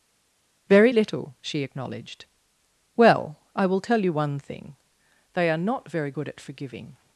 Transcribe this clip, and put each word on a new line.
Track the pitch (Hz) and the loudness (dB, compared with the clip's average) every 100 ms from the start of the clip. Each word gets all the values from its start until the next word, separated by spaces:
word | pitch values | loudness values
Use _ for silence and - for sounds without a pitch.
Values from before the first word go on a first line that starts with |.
| _ _ _ _ _ _ _ | _ _ _ _ _ _ _
"Very | 202 233 | 6 6
little," | 247 214 139 135 - | 4 0 -6 -10 -14
she | - 156 | -8 -6
acknowledged. | 135 143 123 110 110 - - _ _ _ _ _ _ - | -6 -8 -10 -10 -14 -20 -20 _ _ _ _ _ _ 6
"Well, | 233 - - 147 _ - | 6 6 -2 -14 _ -2
I | 190 | 0
will | 190 | -2
tell | - 233 | 0 0
you | 185 | 0
one | 151 147 143 | -2 -4 -6
thing. | - - - 143 _ _ _ _ _ | -10 -16 -16 -20 _ _ _ _ _
They | 180 170 | -2 0
are | 160 | 0
not | 190 262 - | -2 -4 -6
very | 170 143 | -6 -6
good | 143 139 | -8 -10
at | - | -12
forgiving. | - 139 135 120 - - _ | -18 -14 -12 -12 -16 -20 _